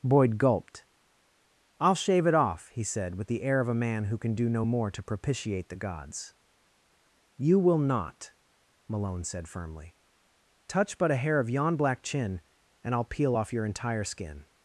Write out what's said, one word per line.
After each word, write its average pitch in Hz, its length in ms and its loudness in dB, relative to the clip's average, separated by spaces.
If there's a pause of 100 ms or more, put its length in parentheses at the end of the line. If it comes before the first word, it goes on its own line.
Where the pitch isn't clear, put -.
Boyd 127 360 4
gulped. - 480 0 (920)
"I'll 175 140 6
shave 180 320 2
it 165 80 6
off," 120 360 2
he 117 140 -6
said, 92 300 -2
with 95 140 -6
the 117 160 -2
air 135 160 2
of 120 80 2
a 120 80 0
man 113 300 -2
who 110 120 -2
can 113 160 -2
do 117 160 0
no 113 160 0
more 113 260 0
to 101 120 -10
propitiate 104 680 -4
the 90 80 -10
Gods. 85 580 -10 (1000)
"You 165 240 4
will 175 180 4
not," 127 540 -2 (560)
Malone 98 380 -4
said 85 200 -10
firmly. 80 500 -12 (720)
"Touch 196 300 -2
but 160 140 2
a 131 80 0
hair 151 180 2
of 117 120 0
yon 147 260 0
black 139 260 0
chin, 101 380 -4 (420)
and 120 120 -4
I'll 120 100 0
peel 131 320 0
off 110 180 0
your 113 140 -2
entire 110 380 -4
skin." 76 440 -10 (180)